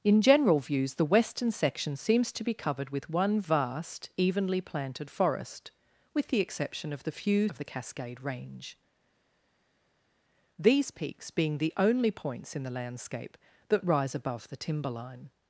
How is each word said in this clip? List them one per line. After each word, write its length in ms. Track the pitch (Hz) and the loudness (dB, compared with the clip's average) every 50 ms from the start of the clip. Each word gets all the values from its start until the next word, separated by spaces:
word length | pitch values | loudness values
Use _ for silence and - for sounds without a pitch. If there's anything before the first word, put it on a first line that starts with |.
| _ | _
In 200 | 208 202 214 202 | 6 6 6 8
general 340 | 254 277 302 294 220 160 | 8 8 8 8 6 4
views 380 | 143 135 - 147 135 135 131 - | 4 4 0 0 0 0 -2 0
the 100 | - 165 | 0 2
western 460 | 147 180 226 233 - - - 247 233 | 6 6 4 4 2 -4 -2 -2 -2
section 440 | 220 - - 135 - - - 151 143 | 0 2 0 0 0 -2 -4 -4 -4
seems 360 | 139 - - 220 240 240 - | -4 2 2 4 4 2 0
to 120 | - - 220 | -4 -4 -4
be 120 | 240 220 | -4 -4
covered 340 | - - 151 135 135 139 131 | -2 -2 -2 -2 -2 -4 -4
with 220 | 139 139 - - | -4 -6 -4 -2
one 280 | 156 170 190 202 214 214 | 0 0 2 2 2 0
vast, 680 | 190 156 160 147 135 120 127 147 165 - - - - - _ | 2 2 2 2 2 0 -2 -6 -8 -8 -12 -16 -16 -10 _
evenly 420 | - 185 185 175 202 196 185 185 185 | 2 2 2 2 0 0 0 -2 -2
planted 520 | 180 - - 151 139 131 127 - 151 139 | -4 -4 -6 -4 -4 -4 -6 -8 -10 -12
forest, 580 | - - 190 165 131 101 - - - - _ - _ _ _ _ _ _ _ _ | 0 2 2 2 2 0 -6 -10 -14 -16 _ -20 _ _ _ _ _ _ _ _
with 180 | _ 302 285 | _ -4 -2
the 120 | - - 214 | 0 0 0
exception 540 | 185 - - - 143 - - - - 151 147 | 0 -2 -4 -6 -6 -6 -6 -8 -8 -8 -8
of 100 | 135 - | -6 -6
the 80 | 156 | -8
few 380 | - - - 208 202 202 208 214 | -8 -4 0 2 2 2 2 0
of 80 | 151 - | -2 -6
the 80 | 143 | -12
Cascade 560 | - - 127 - - - - 127 120 123 120 | -8 -8 -10 -10 -8 -10 -8 -8 -8 -10 -6
Range, 560 | 127 139 131 123 131 135 135 127 127 - - _ _ _ _ _ _ _ _ _ _ _ _ _ _ _ _ _ _ _ _ _ _ _ _ _ _ _ _ _ _ _ _ _ _ _ _ - | -6 -6 -6 -6 -10 -12 -14 -14 -14 -16 -18 _ _ _ _ _ _ _ _ _ _ _ _ _ _ _ _ _ _ _ _ _ _ _ _ _ _ _ _ _ _ _ _ _ _ _ _ 4
these 320 | 156 220 269 277 269 - | 6 6 6 6 0 -2
peaks 400 | _ - 160 - - _ - - | _ -8 -8 -8 -8 _ -18 -4
being 280 | _ - 165 156 151 139 | _ 0 0 0 0 0
the 140 | 156 160 - | -2 -2 2
only 340 | - 190 214 240 254 240 220 | 2 2 2 2 2 0 0
points 460 | - - - 147 123 - 151 - - | -2 -2 -6 -6 -6 -6 -10 -10 -8
in 60 | 151 131 | -8 -6
the 80 | 127 | -6
landscape 680 | 123 127 123 123 123 123 - - - 117 - - - _ _ _ _ _ _ _ | -6 -6 -6 -8 -10 -12 -10 -10 -10 -10 -10 -12 -16 _ _ _ _ _ _ _
that 160 | 214 196 - | 0 0 4
rise 280 | 175 165 143 135 135 - | 2 2 2 2 0 -4
above 360 | 139 - 139 123 113 - - | -4 -4 -4 -6 -6 -8 -14
the 80 | - | -14
timberline. 760 | - - - 151 151 139 135 120 117 120 131 127 123 - 135 _ _ _ | -8 -6 -4 -4 -2 -4 -4 -6 -6 -10 -12 -14 -16 -18 -20 _ _ _